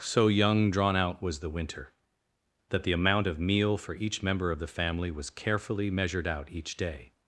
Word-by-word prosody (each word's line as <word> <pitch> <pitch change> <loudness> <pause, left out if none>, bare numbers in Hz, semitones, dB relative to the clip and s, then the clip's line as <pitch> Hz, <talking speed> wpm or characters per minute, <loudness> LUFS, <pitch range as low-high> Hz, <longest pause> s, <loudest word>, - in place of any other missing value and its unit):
So 115 -3 +4
young 105 0 +5
drawn 100 0 +3
out 90 -1 +1
was 85 -5 -4
the 85 - -7
winter, 80 0 -8 0.8
that - - -1
the - - +1
amount 95 +4 +4
of 80 -4 -3
meal 100 +4 +3
for - - -9
each 110 0 -4
member 95 -2 0
of 80 -2 -3
the 85 - -5
family 85 0 -2
was 75 -2 -8
carefully 105 +3 -2
measured 95 -1 -1
out 75 -2 -4
each 85 -3 -8
day. - - -6
95 Hz, 200 wpm, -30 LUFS, 85-105 Hz, 0.8 s, young